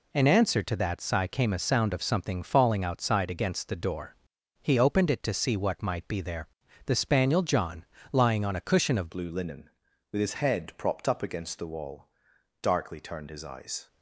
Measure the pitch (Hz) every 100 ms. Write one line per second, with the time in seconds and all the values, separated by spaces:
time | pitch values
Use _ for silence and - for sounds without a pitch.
0 | _ 151 135 196 233 113 - 98 90 87
1 | - 104 92 - 120 92 - 127 110 90
2 | - 110 - 92 - 139 123 104 90 85
3 | - 107 90 87 101 90 - 92 92 78
4 | 71 _ _ _ _ _ - 123 135 190
5 | 175 120 - 98 - 104 98 87 101 87
6 | - 104 85 82 78 _ _ - - 131
7 | - 139 131 165 170 127 85 80 - -
8 | - 131 120 107 101 92 - 185 - 123
9 | 82 90 87 87 87 67 69 _ _ _
10 | _ 104 104 - 143 101 82 - 95 -
11 | - 123 98 85 82 - 85 80 71 71
12 | _ _ _ _ _ _ 104 90 - 78
13 | - 80 73 78 76 64 - - - _